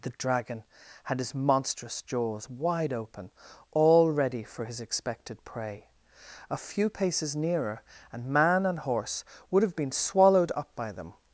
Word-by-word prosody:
The - - -6
Dragon 120 -2 -3 0.4
had 135 -1 -3
his 130 +1 -5
monstrous 135 -3 0
jaws 115 -2 -4
wide 155 +3 -2
open, 110 -5 -9 0.4
all 160 +1 +7
ready 130 -6 -1
for 115 +2 -9
his 120 +1 -9
expected 115 0 -6
prey. 110 -3 -10 0.6
A - - -3
few 210 +2 -2
paces 170 -7 -1
nearer, 155 -9 -2 0.3
and 120 +2 -10
man 165 +7 +4
and 180 -4 -1
horse 125 -6 -3 0.3
would 195 +3 +5
have 185 -7 0
been 145 -4 -3
swallowed 190 +1 +5
up 145 - -7
by 115 -3 -7
them! - - -13
135 Hz, 155 wpm, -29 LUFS, 120-165 Hz, 0.6 s, all